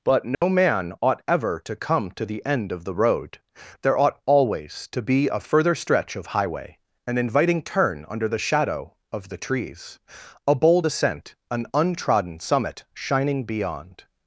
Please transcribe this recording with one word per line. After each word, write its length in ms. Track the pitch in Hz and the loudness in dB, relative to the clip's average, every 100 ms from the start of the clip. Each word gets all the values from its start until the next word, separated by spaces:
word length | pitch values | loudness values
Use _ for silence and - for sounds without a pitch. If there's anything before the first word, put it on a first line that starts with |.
But 220 | - 135 | 2 2
no 240 | 117 127 185 | 0 0 2
man 440 | 185 185 104 87 92 | 4 4 2 -2 0
ought 220 | 127 123 - | 0 0 0
ever 320 | 165 110 82 | 0 0 -4
to 160 | - | -6
come 340 | 107 - 160 95 | -8 0 0 0
to 120 | - | -6
the 180 | 107 110 | -6 -4
end 280 | 135 139 98 | -2 -2 -2
of 140 | 90 | -6
the 100 | 90 | -4
road; 420 | 90 117 85 71 - _ - - - | 2 2 2 -4 -16 _ -20 -20 -2
there 160 | 135 131 | 0 2
ought 200 | 139 - | 2 0
always 640 | - 143 127 87 76 - - | 2 4 4 0 -6 -16 -8
to 100 | 127 | -6
be 260 | 110 131 143 | 2 2 2
a 120 | 104 | -2
further 360 | - 151 160 | 2 2 2
stretch 400 | 160 - 123 - | -2 2 0 0
of 100 | 101 | -10
highway, 540 | 90 107 98 76 67 - _ _ | -4 -2 -2 -4 -10 -18 _ _
an 140 | - 123 | -4 -2
inviting 420 | 120 123 170 170 | 2 2 2 0
turn 460 | - 190 135 78 76 | -2 0 0 -2 -8
under 220 | 110 110 | -4 -2
the 80 | 110 | -2
shadow 580 | - 151 123 78 67 _ _ | 0 0 0 -4 -8 _ _
of 160 | 107 95 | -10 -8
the 100 | 95 | -12
trees, 640 | - 131 80 85 - - _ - - - - | -4 -4 -4 -12 -20 -20 _ -20 -20 -6 0
a 80 | 143 | 4
bold 320 | 160 175 160 | 6 4 2
ascent, 480 | - 127 76 - _ _ | 0 -2 -2 -12 _ _
an 160 | 120 117 | -6 -2
untrodden 680 | 147 175 175 - 110 87 82 | 0 0 -2 2 2 0 -10
summit 440 | - 139 95 - _ | 0 0 0 -8 _
shining 500 | - - 135 139 139 | -14 -2 0 2 -2
beyond. 600 | 113 110 95 76 90 95 _ _ | -4 -4 -4 -6 -12 -20 _ _